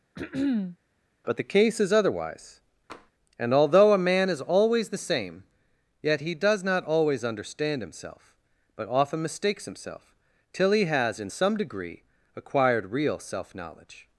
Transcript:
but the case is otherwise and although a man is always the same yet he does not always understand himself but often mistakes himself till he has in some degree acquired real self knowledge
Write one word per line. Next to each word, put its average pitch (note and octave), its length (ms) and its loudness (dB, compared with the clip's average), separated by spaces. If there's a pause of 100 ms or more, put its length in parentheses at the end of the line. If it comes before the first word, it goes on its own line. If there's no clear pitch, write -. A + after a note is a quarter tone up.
(1300)
but A#2 120 -2
the B2 60 -4
case A3 360 2
is F#3+ 120 0
otherwise G#2+ 680 -2 (760)
and A#2 120 -2
although D#3 400 8
a G3 120 4
man F#3 260 2
is D#3 120 -4
always G#3+ 480 2
the G3+ 80 -8
same F#2+ 460 -4 (600)
yet D3 180 0
he E3 140 -6
does G3 280 0
not F#3 220 0
always D3+ 380 2
understand A#2+ 580 -4
himself - 540 -14 (400)
but G#2+ 120 -8
often C#3+ 360 0
mistakes G3+ 420 -4
himself - 500 -14 (380)
till F#3+ 180 2
he G#3 140 4
has B2+ 340 0
in G2 120 -6
some G3 280 0
degree G2 460 -8 (340)
acquired B2 540 0
real B2 300 -2
self - 340 -10
knowledge E2+ 540 -16 (100)